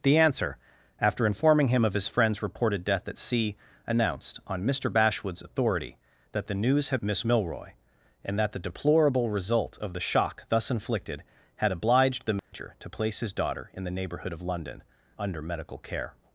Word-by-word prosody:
The 140 +3 +6
answer 160 -4 +4 0.4
after 105 +3 +2
informing 145 +5 +5
him 125 -1 +4
of 110 -3 +2
his 105 -1 +3
friend's 110 -4 +2
reported 105 -6 -1
death 100 -1 0
at - - -7
sea 110 -4 +1 0.3
announced 115 - 0
(on 95 0 -4
Mister 135 +2 +1
Bashwood's 110 -5 +1
authority) - - -2 0.3
that - - -4
the 105 - -3
news 135 +8 +2
had 130 -4 0
Miss 105 0 0
Milroy, 115 -8 0 0.5
and 100 +1 -4
that 105 -1 +1
the 95 - -6
deplorable 130 - +3
result 105 +2 0
of 100 -4 -6
the 90 - -5
shock - - 0
thus 115 +2 +3
inflicted 115 -5 -3 0.3
had 105 -2 +1
obliged 125 +7 +3
the 110 - +1
major 100 - -9
to - - -11
place 110 -1 +1
his 115 -5 -3
daughter - - -3
in 95 - -8
the 90 - -5
neighborhood 90 -1 -5
of 85 - -12
London, 90 -4 -6 0.3
under 95 -6 -4
medical 80 0 -7
care. - - -7
105 Hz, 180 wpm, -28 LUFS, 95-120 Hz, 0.5 s, The